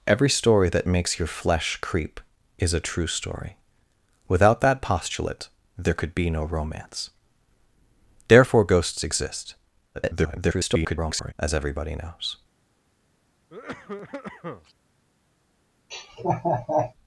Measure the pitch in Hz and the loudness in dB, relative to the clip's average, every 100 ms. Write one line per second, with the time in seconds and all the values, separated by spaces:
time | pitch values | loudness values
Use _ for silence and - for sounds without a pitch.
0 | - 104 139 - 117 104 90 87 - 90 | 2 2 4 2 4 4 4 2 2 0
1 | 87 - 82 - 92 80 - - - 82 | 0 -4 -6 -2 0 0 -2 -6 -4 -4
2 | 78 - - _ _ _ 87 82 - - | -4 -12 -20 _ _ _ -2 0 -4 -4
3 | 80 - - 85 - - _ _ _ _ | -4 -4 -8 -10 -12 -16 _ _ _ _
4 | _ _ _ 92 101 117 135 131 - 90 | _ _ _ 6 6 6 2 2 -2 -2
5 | - - 82 - - _ _ - 87 82 | -2 -6 -6 -8 -14 _ _ -4 -2 -2
6 | 80 90 85 80 78 82 78 - - - | -2 -2 -2 -2 -2 -4 -4 -8 -12 -12
7 | - _ _ _ _ _ _ _ _ _ | -12 _ _ _ _ _ _ _ _ _
8 | _ _ - 113 131 120 95 90 - - | _ _ 8 8 8 4 6 4 2 -6
9 | 78 - 69 - - - _ _ _ - | -4 -4 -4 -8 -14 -20 _ _ _ -6
10 | - 85 80 87 87 90 - 90 80 80 | -6 0 -2 0 0 0 0 0 0 -2
11 | 80 - - - 78 78 71 71 78 76 | -4 -4 -8 -6 -2 -2 -2 -4 -6 -8
12 | 82 82 - - _ _ _ _ _ _ | -10 -10 -10 -10 _ _ _ _ _ _
13 | _ _ _ _ _ 180 277 - - 202 | _ _ _ _ _ -18 -14 -14 -12 -14
14 | 190 277 208 - 170 107 _ _ _ _ | -12 -14 -14 -14 -14 -14 _ _ _ _
15 | _ _ _ _ _ _ _ _ _ - | _ _ _ _ _ _ _ _ _ -18
16 | - - - - 226 - - 160 147 _ | -18 -8 -4 -2 -2 -4 -2 -2 -2 _